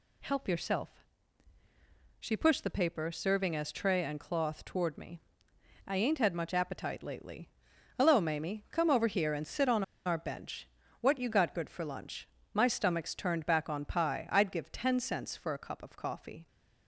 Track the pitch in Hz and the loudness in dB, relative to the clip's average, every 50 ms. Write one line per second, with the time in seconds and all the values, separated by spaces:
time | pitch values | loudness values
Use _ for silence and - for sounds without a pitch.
0 | _ _ _ _ - - 277 262 - - 175 165 - - 202 143 - - - - | _ _ _ _ -2 -2 -2 -2 0 -2 -2 -2 0 0 0 0 0 -6 -12 -20
1 | _ _ _ _ _ _ _ _ _ - - - _ _ _ _ - _ - _ | _ _ _ _ _ _ _ _ _ -20 -20 -20 _ _ _ _ -20 _ -20 _
2 | - - _ _ - - 220 - - 320 302 - - 185 - 202 180 165 - - | -20 -20 _ _ -4 -4 -2 4 6 4 4 4 -2 -4 0 0 0 0 0 -2
3 | 156 165 160 - - 190 196 196 190 175 160 151 151 - - - - 196 185 180 | -4 -4 -4 -2 0 0 2 2 2 0 0 -2 -2 -4 -6 -2 2 2 2 2
4 | 165 139 151 151 - - 175 165 160 151 156 - - - - 185 175 165 147 - | 0 -2 -4 -6 -6 -4 -2 0 0 -2 -4 -6 -14 -6 -2 0 0 0 -2 -6
5 | - - 175 165 _ _ _ _ _ _ _ _ _ - - - - - 196 190 | -12 -12 -14 -16 _ _ _ _ _ _ _ _ _ -20 -20 -20 -8 -4 0 2
6 | 208 277 320 302 254 196 170 175 165 - - 180 180 - 180 - - 143 127 - | 2 2 2 4 2 2 2 0 -4 0 0 0 0 0 -4 -6 -4 -6 -6 -6
7 | - 147 135 - - - 80 - 170 _ _ _ _ _ - - _ _ - - | -6 -8 -8 -8 -8 -12 -12 -12 -14 _ _ _ _ _ -20 -20 _ _ 0 4
8 | 262 320 294 214 170 160 151 147 156 170 214 214 - _ - - 339 330 285 226 | 6 6 6 6 4 2 0 -2 -4 -4 -6 -8 -12 _ 0 0 4 4 4 4
9 | 226 214 - 202 156 151 151 147 156 - - - 277 254 240 208 196 _ _ _ | 2 2 0 0 0 0 0 -2 -4 -6 0 2 2 4 4 2 0 _ _ _
10 | _ 185 170 160 - 147 127 98 92 - - - - _ _ _ _ _ - _ | _ -2 -2 -2 -2 -6 -6 -6 -8 -10 -10 -10 -12 _ _ _ _ _ -14 _
11 | - 254 294 285 247 240 214 208 175 147 - 175 160 - - - 165 151 139 113 | 2 2 2 4 -2 2 4 4 4 4 2 -4 -6 -4 -6 -6 -6 -4 -6 -8
12 | - - - - - _ _ _ _ _ _ 208 240 247 - - - 185 170 170 | -8 -10 -12 -12 -12 _ _ _ _ _ _ 2 2 2 2 2 2 2 2 0
13 | 160 - - - - 185 170 165 156 - 165 160 - - 151 143 147 - - 180 | -2 -4 -10 -4 -2 0 0 0 2 2 2 2 2 -2 -4 -4 -4 -2 0 0
14 | 165 147 131 - - - - 196 208 190 - 170 135 - - - - 262 254 247 | 2 2 0 -2 -4 2 2 2 2 2 0 -6 -6 -6 -10 -2 0 0 0 0
15 | - - 175 135 120 - - - - 165 143 139 - - - - - - - - | 0 -2 -4 -4 -4 -6 -10 -6 -4 -4 -4 -4 -6 -8 -8 -8 -8 -16 -12 -8
16 | - 139 127 - - - - 165 165 _ _ _ _ _ _ _ _ | -6 -6 -6 -6 -10 -14 -14 -14 -16 _ _ _ _ _ _ _ _